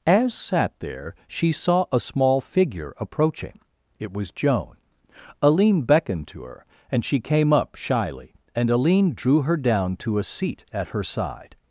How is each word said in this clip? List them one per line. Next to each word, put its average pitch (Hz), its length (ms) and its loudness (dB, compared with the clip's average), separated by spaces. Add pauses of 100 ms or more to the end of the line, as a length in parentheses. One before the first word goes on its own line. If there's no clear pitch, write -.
As 220 260 4
sat 143 460 -2
there 71 360 -10 (120)
she - 240 0
saw 175 400 0
a 127 80 2
small 135 420 0
figure 101 580 -2
approaching; - 600 -4 (400)
it 101 140 -8
was 101 180 -6
Joan. 120 460 -2 (640)
Aline 175 420 4
beckoned 110 460 0
to 69 140 -14
her 62 220 -16 (260)
and 123 140 0
she 139 140 0
came 151 340 2
up 135 220 0
shyly 80 580 -4 (220)
and 120 140 0
Aline 160 440 2
drew 139 300 2
her 165 140 -2
down 104 400 0
to 107 200 -2
a 104 60 0
seat - 500 -6
at 98 160 -6
her 104 140 -4
side. - 520 -8 (140)